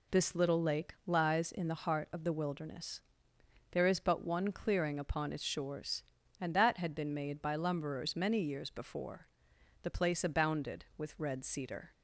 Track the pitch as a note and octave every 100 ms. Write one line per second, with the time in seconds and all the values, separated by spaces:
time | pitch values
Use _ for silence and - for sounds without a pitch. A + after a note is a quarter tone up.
0 | _ F#3 - E3+ F3 E3+ E3 D3+ - -
1 | - E3+ D#3 D#3+ E3 - E3 D#3+ - D#3
2 | D#3 E3+ E3 D#3 D3 C#3+ D#3+ E3+ - -
3 | _ _ _ _ _ - _ F3+ F3+ F#3
4 | - E3+ - E3+ G3 - - G3 D3+ D3
5 | C#3+ D3+ D3 D3 - - C#3 C#3 - -
6 | - _ _ _ E3+ E3+ A3+ - E3+ D3+
7 | D3 D3 C#3+ D3 D3+ D3+ F3 F3 D3+ C3+
8 | D3+ E3+ F#3+ A3+ D#3 C#3 D3 - - -
9 | B2+ - - _ _ _ - _ F3 -
10 | F3 F3 F3 D3 D#3 D#3 C3+ - - -
11 | D3+ - D3 C3 - - C3 G#2 E3 _